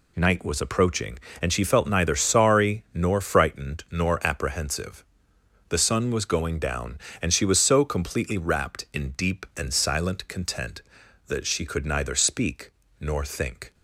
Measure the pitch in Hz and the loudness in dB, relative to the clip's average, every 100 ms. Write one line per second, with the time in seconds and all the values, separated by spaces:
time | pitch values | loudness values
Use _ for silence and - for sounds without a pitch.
0 | _ - 87 90 80 73 80 - 90 - | _ 0 2 2 -2 -4 -2 2 2 2
1 | 55 60 - - 85 95 95 127 107 98 | -8 -10 -16 -6 -2 0 4 2 4 2
2 | 80 71 - 117 110 107 104 104 _ 85 | 2 0 2 6 6 6 4 -2 _ -2
3 | 87 98 - - 82 - 69 76 - 82 | 2 2 4 4 4 0 -8 -8 -6 0
4 | 85 85 82 80 71 73 73 - - - | 2 2 0 -2 -4 -4 -6 -6 -8 -14
5 | _ _ _ _ _ _ _ 85 - 113 | _ _ _ _ _ _ _ 0 2 2
6 | 123 113 104 82 82 82 71 62 60 - | 2 -2 0 0 0 -2 -2 -4 -8 -12
7 | - - 82 - 101 92 - 139 143 98 | -16 -6 -2 0 4 4 6 4 4 -2
8 | 85 123 - 104 82 78 69 - - 71 | -2 -4 -2 -4 0 -2 -2 -10 -8 -6
9 | 69 67 90 95 - - 67 - - 76 | -6 -2 -2 -2 -10 -8 -4 0 0 0
10 | 87 95 - - 87 - 58 - _ - | -2 -4 -8 -8 -6 -6 -8 -12 _ -20
11 | - _ - 71 - - 78 - 73 73 | -20 _ -6 -6 -4 -4 -4 -4 -2 -2
12 | 67 64 - - 107 - - _ _ _ | -2 0 0 0 -4 -4 -18 _ _ _
13 | 73 73 71 - 67 60 - _ | -4 -2 -4 -4 -6 -6 -20 _